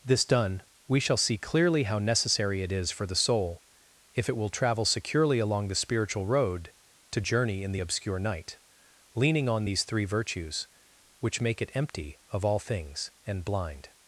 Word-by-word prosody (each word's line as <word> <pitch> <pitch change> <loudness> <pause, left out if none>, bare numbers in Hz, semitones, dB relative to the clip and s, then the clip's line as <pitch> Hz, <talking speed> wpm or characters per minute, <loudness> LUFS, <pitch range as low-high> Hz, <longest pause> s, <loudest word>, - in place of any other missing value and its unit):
This 130 -1 +4
done, 100 -7 +2 0.2
we 135 0 +4
shall 130 -1 +2
see 115 +1 +4
clearly 160 - +3
how 105 -3 -1
necessary 105 -2 +3
it 95 - -5
is 95 -3 -1
for 105 - -5
the 95 -1 -7
soul, 90 -3 +2 0.5
if - - -1
it - - 0
will 105 -2 -2
travel 115 0 +1
securely 150 +5 +3
along 105 -2 0
the 95 - -5
spiritual 105 -1 0
road, 95 -8 0 0.4
to - - -1
journey 105 -1 0
in 95 - -5
the 95 -1 -3
obscure 95 +2 -2
night, 95 -4 -5 0.6
leaning 140 +1 +3
on 110 -2 0
these 100 -3 +1
three 110 -2 -1
virtues, 95 -6 -3 0.5
which 115 - -1
make 115 -1 -1
it - - -4
empty 130 - -5
of 105 0 -4
all 105 0 +3
things 95 - -6
and 95 -3 -5
blind. 90 -9 -5
105 Hz, 180 wpm, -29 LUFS, 95-120 Hz, 0.6 s, This